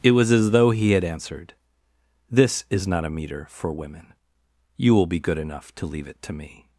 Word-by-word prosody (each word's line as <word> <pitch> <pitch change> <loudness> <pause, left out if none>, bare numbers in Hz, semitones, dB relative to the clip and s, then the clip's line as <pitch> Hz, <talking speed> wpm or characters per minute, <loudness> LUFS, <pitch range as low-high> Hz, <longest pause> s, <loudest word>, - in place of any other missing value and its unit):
It 125 - +7
was 120 -1 +4
as 110 -2 +4
though 120 +1 +6
he 110 -2 +1
had 95 -2 +3
answered: 80 -2 -9 0.8
"This 130 0 +3
is 95 -1 -2
not 85 -3 -2
a - - -6
meter 75 -2 -10
for 85 - -8
women; 75 -1 -14 0.6
you 120 -2 +4
will 95 -4 +3
be 85 -1 -3
good 80 0 -3
enough 75 -3 -11
to - - -9
leave 75 -2 -10
it - - -19
to - - -11
me." 75 0 -16
90 Hz, 210 wpm, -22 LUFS, 75-110 Hz, 0.8 s, It